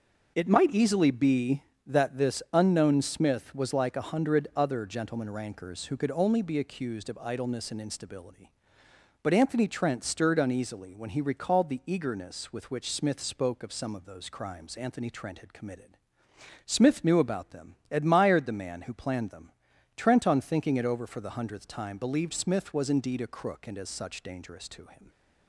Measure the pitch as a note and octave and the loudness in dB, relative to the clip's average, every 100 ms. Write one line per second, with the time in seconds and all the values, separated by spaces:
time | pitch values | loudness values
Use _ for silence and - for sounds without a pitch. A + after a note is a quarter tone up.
0 | _ _ _ E3 F3 G#3+ C#4+ G3+ A3+ G3+ | _ _ _ -4 4 6 6 4 4 6
1 | D3+ B2 C#3 C3 A#2+ C#3 _ _ - C#3+ | 4 6 2 4 2 -2 _ _ 0 2
2 | C3+ C3 C3+ - - E3 F#3 E3+ D3+ C#3+ | 2 0 0 0 0 4 6 6 6 4
3 | C3+ - D#3 A#2+ - C3+ C3 C#3 B2+ C3 | 2 0 0 0 -6 -6 -2 0 0 -4
4 | - D#3+ D3+ D3+ D3 - C#3+ B2+ G2+ A#2 | -6 -4 2 2 2 -2 0 0 -4 -6
5 | A2 A#2 G#2+ G#2 G#2+ G2 F2+ F2 - C3+ | -6 -8 -6 -6 -8 -10 -12 -12 -8 -4
6 | C#3 C#3+ G3+ A#3 F3 D3+ C3+ - B2 A2 | -4 0 0 0 0 -4 -4 -8 -8 -8
7 | G2+ A2+ A#2 B2 B2 A#2+ - G#2+ G#2+ - | -10 -10 -8 -4 -4 -6 -8 -10 -10 -12
8 | G2 G2 F2+ F#2+ F#2+ _ _ _ _ _ | -12 -16 -16 _ -20 _ _ _ _ _
9 | _ _ D3+ F#3 C4+ A#3+ G#3+ - E3+ B2 | _ _ 2 4 4 2 0 0 0 0
10 | - - D#3+ D#3+ C3 B2+ B2 G#2 F#2 G2 | -4 0 2 4 2 0 -2 -8 -14 -12
11 | A2 C3+ C#3 B2+ - F#3 E3 B2+ - F#3 | -6 -4 -2 -4 2 2 2 -4 -4 -4
12 | D3 G#2 F2+ - - A2+ - B2 - - | -2 -6 -8 -14 -10 -12 -8 -8 -6 -2
13 | D3 C3+ - - B2+ A#2+ F#2+ - A#2 G2+ | -2 -2 -8 -2 -2 -2 -10 -10 -8 -10
14 | F2 F#2 - - G2+ F2 E2 - B2 - | -12 -16 -14 -10 -10 -10 -14 -10 -10 -6
15 | A#2 - G#2 F2+ F#2+ - G#2 F2+ - _ | -10 -8 -12 -12 -20 -14 -14 -14 -18 _
16 | _ _ _ _ - - - - B3+ - | _ _ _ _ -20 -20 -4 8 8 8
17 | E3 E3+ B2 G2+ - F2 E2 - _ D3 | 4 4 4 -2 -8 -18 -20 -20 _ -2
18 | D#3 E3+ G3 F3 B2+ G#2 F2+ F2 F2 A#2+ | 4 6 8 6 2 -6 -6 -8 -10 -8
19 | C#3 B2+ A2 E2 E2 _ _ _ _ - | -4 -2 -4 -10 -20 _ _ _ _ 0
20 | - B3 F#3+ C#3 - D#3+ D3+ C3 A#2+ A#2+ | 4 6 6 2 2 -2 0 0 0 -4
21 | A2+ B2 G2+ A#2+ A2+ G#2 - - G2+ G2+ | -6 -10 -8 -6 -8 -8 -12 -10 -10 -8
22 | B2+ D3 E3 - - F#3 - D3 C3+ C#3+ | -4 -2 -4 -4 0 0 0 -4 2 0
23 | B2+ B2+ A#2 - A#2 D#2+ - G2 F#2 - | 0 -6 -6 -8 -10 -8 -10 -10 -10 -10
24 | F#2 - G2 F2+ E2+ E2+ - - F2+ - | -10 -10 -12 -14 -14 -16 -16 -18 -20 -20
25 | F#2 _ _ _ | -20 _ _ _